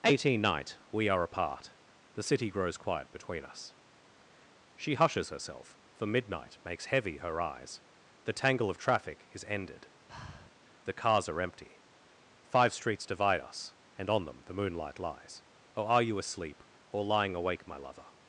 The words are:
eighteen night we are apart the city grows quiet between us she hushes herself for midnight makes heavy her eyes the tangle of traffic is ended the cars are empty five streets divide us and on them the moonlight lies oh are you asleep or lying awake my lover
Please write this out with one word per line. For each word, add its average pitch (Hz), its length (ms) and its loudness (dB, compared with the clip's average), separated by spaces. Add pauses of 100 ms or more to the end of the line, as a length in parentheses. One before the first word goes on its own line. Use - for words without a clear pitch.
eighteen 135 380 6
night 85 380 2 (120)
we 107 180 2
are 95 120 6
apart 82 540 -2 (400)
the 107 80 -6
city 120 260 0
grows 92 260 0
quiet 80 360 -4
between 80 340 -8
us - 300 -16 (1000)
she 151 200 -2
hushes 131 340 2
herself - 480 -12 (140)
for - 140 -6
midnight 104 580 -2
makes 87 220 -8
heavy 104 320 0
her 82 240 -4
eyes 65 400 -8 (420)
the 113 80 -4
tangle 117 380 2
of 87 80 -4
traffic - 540 -2
is - 140 -12
ended 101 420 -8 (960)
the 98 80 -4
cars 107 380 2
are 78 100 -2
empty - 400 -6 (640)
five 123 320 4
streets - 320 -4
divide 98 340 2
us - 340 -12 (220)
and 98 140 -4
on 104 160 4
them 65 180 -14
the - 80 -14
moonlight 85 460 -4
lies 80 440 -8 (340)
oh 107 100 -2
are 120 160 6
you 113 160 0
asleep 82 440 -8 (300)
or 101 140 0
lying 101 280 4
awake 87 320 -2
my 80 120 -10
lover 67 280 -14 (240)